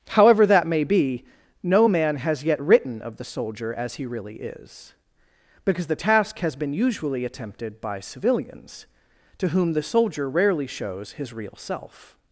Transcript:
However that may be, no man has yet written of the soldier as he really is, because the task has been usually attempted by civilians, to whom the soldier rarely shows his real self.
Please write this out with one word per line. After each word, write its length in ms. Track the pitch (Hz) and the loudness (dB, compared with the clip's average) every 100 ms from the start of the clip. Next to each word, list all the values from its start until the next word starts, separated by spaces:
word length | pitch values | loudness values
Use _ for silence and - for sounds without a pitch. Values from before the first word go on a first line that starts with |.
| - | 0
However 360 | - 220 214 | 6 8 8
that 220 | 202 196 165 | 6 6 4
may 160 | 160 | 0
be, 400 | 147 196 135 123 - _ _ _ | 2 2 2 -2 -10 _ _ _
no 240 | 175 190 | 2 4
man 320 | 226 180 156 143 | 4 4 0 0
has 260 | 151 147 | -2 -2
yet 180 | 151 147 | 0 -2
written 420 | 147 226 135 113 | 4 4 4 -10
of 140 | 117 113 | -10 -12
the 80 | |
soldier 500 | 117 - 110 110 113 | -10 -6 -6 -6 -6
as 220 | 117 120 - | -6 -8 -8
he 100 | 127 | -8
really 300 | 120 101 107 | -8 -10 -10
is, 580 | 117 - - - - _ _ _ _ _ _ _ | -12 -12 -18 -20 -20 _ _ _ _ _ _ _
because 240 | - 175 151 | -2 -2 -2
the 80 | 156 | -2
task 420 | 196 220 202 - | 2 2 2 -4
has 160 | 165 139 | -6 -4
been 160 | 143 | -6
usually 520 | 151 254 220 151 131 | 0 -2 -2 -4 -4
attempted 580 | 123 - 110 - 113 104 | -6 -8 -14 -10 -10 -8
by 180 | 110 101 | -8 -8
civilians, 840 | - 135 202 233 123 - - - - _ _ _ _ _ | -10 -4 0 0 -4 -14 -20 -20 -20 _ _ _ _ _
to 100 | 185 | 0
whom 260 | 180 175 | 2 2
the 80 | 151 | 0
soldier 480 | 147 233 226 151 139 | 0 0 0 -2 -2
rarely 360 | 147 202 165 135 | 2 2 2 -4
shows 460 | - 107 95 104 | -6 -6 -6 -10
his 200 | - 131 | -10 -8
real 220 | 113 104 - | -8 -10 -12
self. 600 | - 185 - - - _ _ | -10 -10 -10 -20 -20 _ _